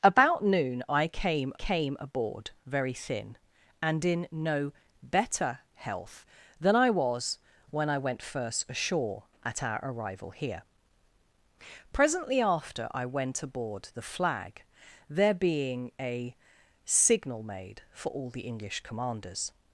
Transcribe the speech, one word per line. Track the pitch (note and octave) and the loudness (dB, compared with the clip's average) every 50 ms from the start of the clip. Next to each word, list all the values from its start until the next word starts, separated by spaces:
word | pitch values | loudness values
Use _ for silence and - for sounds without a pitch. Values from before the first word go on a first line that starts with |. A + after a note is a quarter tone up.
| - | 8
About | G3 F#3+ B3+ C4 D#4 F4 - - | 8 8 10 8 8 6 4 4
Noon | G3+ G3 F3 C#3+ B2+ B2 B2 B2+ - | 4 4 4 4 2 -2 -4 -2 2
I | C#3+ D3 D#3 | 2 2 2
came | E3 - - - F#3 D#3+ D3 C3 C3+ - | 2 -2 -2 0 2 2 2 0 -2 -4
came | - - - G3 E3 D#3 C#3 C#3 - | -4 -2 0 0 2 0 0 -2 -4
aboard | - C#3 - C3+ A2+ G#2+ - G#2+ G#2 - - _ _ | -8 -6 -2 -2 -2 -2 -2 -6 -10 -14 -16 _ _
very | B2+ C3+ C#3 C3 C3 | -4 -2 -2 0 -2
thin, | B2+ - - - C3 G#2 G#2+ G#2+ A2 _ _ _ _ _ _ _ _ _ | -4 -6 -6 -6 -4 -6 -6 -10 -14 _ _ _ _ _ _ _ _ _
and | - D#3+ D#3+ D#3+ D#3 | 0 0 0 2 2
in | F3+ F3 E3+ F3 - | 2 2 2 -2 -4
no | D#3+ D#3+ D#3 D#3+ D3+ C#3+ C#3+ C#3+ - _ _ _ _ _ | -6 -4 -2 0 0 0 -2 -4 -6 _ _ _ _ _
better | - B2+ - F#3 A#3+ - - - F3 B2+ A#2+ - _ _ _ | -10 0 2 2 2 2 -2 -2 -2 -2 -4 -6 _ _ _
Health | - - - G2 F2+ F2+ - - - - _ - - - - - - | -10 -8 -6 -6 -6 -8 -12 -18 -20 -20 _ -20 -20 -20 -20 -14 0
than | D3+ F#3+ G#3 | 4 4 6
I | A#3+ B3+ B3 | 6 6 6
was | G#3+ F3 C3+ B2 A#2+ A#2+ - - - _ _ _ _ _ _ - | 4 4 2 2 0 -2 -4 -6 -6 _ _ _ _ _ _ -6
when | - D3+ D3+ D3 | -2 0 0 2
I | D3 C#3 | 0 0
went | C3+ C3 B2 - | 0 -2 -2 -2
first | - - - C#3+ A#2+ A2+ - - - - | -8 -6 -4 -4 -4 -2 -2 -4 -4 -4
ashore | B2+ - - - F#3 D#3+ B2+ G#2+ G2+ G#2+ - _ _ _ - | -4 -4 -2 0 0 0 0 0 -4 -8 -12 _ _ _ -8
at | A#2 - - | -8 -6 -4
our | C#3 A#2 G#2+ - | -4 -2 -2 -2
Arrival | - C3+ B2 A#2 A2 G2 F#2+ - - F#2+ | -4 -6 -6 -4 -4 -6 -6 -6 -10 -12
here. | - - D3+ B2+ G2 E2 - _ _ _ _ _ _ _ _ _ _ _ _ _ _ _ _ _ _ _ - - - - - - | -8 -6 -6 -6 -6 -8 -12 _ _ _ _ _ _ _ _ _ _ _ _ _ _ _ _ _ _ _ -20 -20 -20 -20 -18 -6
Presently | - - C#4 D4+ D#4 F#4 - - C4 C4 | 4 4 4 4 4 -2 -2 0 2 2
after | A#3 G3+ F3 D#3 - - - - A2+ - | 4 4 2 2 0 -8 -8 -8 -8 -6
I | - C3 B2 | -4 -4 -6
went | B2 C3 C#3 C3 C3 B2+ - | -2 -2 -2 -2 -2 -4 -6
aboard | - C3+ - B2+ A#2 A2 G#2 G2 - - _ | -8 -6 -6 -6 -4 -4 -6 -8 -10 -12 _
the | A#2+ | -12
Flag, | A2+ - - - F3+ E3+ C#3 G#2 F#2+ - - - - _ _ _ - - - - _ _ | -12 -10 -4 -2 0 0 0 -2 -8 -10 -14 -20 -20 _ _ _ -20 -20 -20 -20 _ _
there | D3 E3+ G3+ G#3 G#3 | 2 4 4 4 4
being | F3 F#3+ F3 D#3+ D3 C#3 C3 B2+ B2 B2 A#2+ _ - | 4 2 2 2 2 0 -2 -4 -6 -8 -10 _ -8
a | C3+ B2 A#2+ A#2+ A#2+ B2 - _ _ _ _ _ _ _ _ _ _ | -6 -4 -4 -4 -6 -6 -10 _ _ _ _ _ _ _ _ _ _
Signal | - - - - - A3+ A3+ - C3+ A#2+ A2 | 2 4 4 6 6 6 4 2 -6 -8 -6
made | A2 A2 G2+ F#2+ F#2 F#2+ G2+ - - _ | -8 -8 -8 -8 -10 -12 -14 -18 -20 _
for | - - - - | -18 -8 -8 -6
all | - C#3+ C3 B2 | -6 -4 -6 -6
the | A#2 B2 | -8 -8
English | - A#2+ A#2 A2 G#2 G2 - - | -8 -6 -6 -6 -8 -8 -8 -10
Commanders. | - - A2+ A2 B2 B2 A#2 A2 - F#2 F2+ - - - _ _ _ _ | -8 -8 -6 -4 -4 -4 -4 -6 -8 -10 -6 -6 -6 -8 _ _ _ _